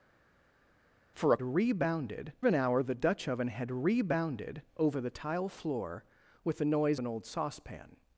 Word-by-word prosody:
For - - +5
a - - +5
rebounded 160 - 0
of 255 - -2
an 240 - +7
hour, 130 -1 +4
the 130 -1 -2
Dutch 165 +6 +1
oven 125 -1 0
had 125 0 -5
rebounded 160 - 0
over 150 -3 +2
the 125 -1 -4
tile 175 +5 -3
floor 150 -9 -5 0.4
with 160 - -1
the 150 - 0
noise 150 -2 +3
an 125 - -3
old 115 -4 -5
saucepan. - - -7
150 Hz, 155 wpm, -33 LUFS, 125-165 Hz, 0.4 s, an